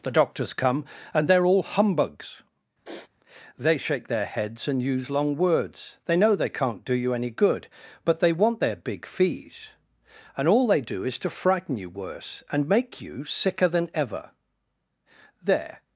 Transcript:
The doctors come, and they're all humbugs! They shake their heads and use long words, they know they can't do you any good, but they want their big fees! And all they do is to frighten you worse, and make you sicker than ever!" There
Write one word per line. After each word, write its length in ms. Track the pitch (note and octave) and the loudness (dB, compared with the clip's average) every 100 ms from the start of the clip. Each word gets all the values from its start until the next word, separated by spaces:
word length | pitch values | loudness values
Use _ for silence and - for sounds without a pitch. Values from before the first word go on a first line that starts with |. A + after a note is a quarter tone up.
The 80 | C3+ | 2
doctors 420 | B2 C3+ - A#2 | 2 2 0 -6
come, 320 | - C3 C3+ C3+ - - | 0 0 0 -6 -18 -4
and 140 | - - | 0 4
they're 200 | F#3 F3+ | 4 4
all 160 | F#3+ | 2
humbugs! 800 | - - G#3+ D3+ G2+ D2 - - _ _ _ _ - - - _ _ - - - | 2 0 2 2 -2 -4 -20 -20 _ _ _ _ -18 -16 -18 _ _ -20 -20 -2
They 200 | C3+ D3+ | 0 0
shake 300 | - C3+ A#2 | 0 -4 -2
their 200 | A2+ G2 | -4 -2
heads 400 | - G#2+ A#2 - | -4 -4 -4 -2
and 160 | C3 | 0
use 260 | B2+ C3 B2+ | 0 -2 0
long 260 | C#3+ D3 | 0 0
words, 640 | C#3+ F3+ D#3 F#2+ - - - | 0 2 2 0 -10 -20 -12
they 100 | - | 0
know 200 | E3+ G#3+ | 4 4
they 140 | F#3+ C3 | 4 0
can't 360 | - C3 G2+ | 0 -2 -2
do 80 | A#2 | -2
you 200 | B2+ B2 | 0 0
any 180 | A#2+ A#2+ | -2 -4
good, 360 | A2+ G3+ A2 - - - - | 2 2 2 -6 -20 -20 -4
but 140 | - D#3+ | -2 2
they 120 | E3+ | 2
want 300 | E3 A3 A#3 | 4 2 2
their 180 | B2 G2+ | -2 -2
big 300 | - G2 - | -6 -8 -10
fees! 600 | - F#3 - - - - _ _ _ _ - - - | 0 0 0 -10 -20 -20 _ _ _ _ -20 -12 -2
And 120 | C#3+ | 2
all 180 | A3+ A#3+ | 4 4
they 140 | F3 | 2
do 240 | A#2 G2 | 0 -4
is 160 | A2+ - | -4 -4
to 100 | E3+ | -8
frighten 460 | - F3+ F#3 F3+ A#2 | 0 2 2 -2 -6
you 120 | F2+ | -6
worse, 540 | F2 F#2 D2 - - - | -8 -8 -8 -12 -16 -4
and 180 | D3 C#3+ | -2 2
make 320 | G#3 - - | 0 0 -12
you 240 | D#2 F#2 | -10 -10
sicker 440 | D3 - F#3+ - F3+ | -8 -4 -4 0 0
than 200 | E3+ E3+ | 0 -2
ever!" 380 | D#3+ B2+ G2+ - _ _ _ _ _ _ _ _ _ - _ | -4 -4 -6 -10 _ _ _ _ _ _ _ _ _ -20 _
There 420 | F3+ D#3 D2+ - _ | 0 0 -2 -16 _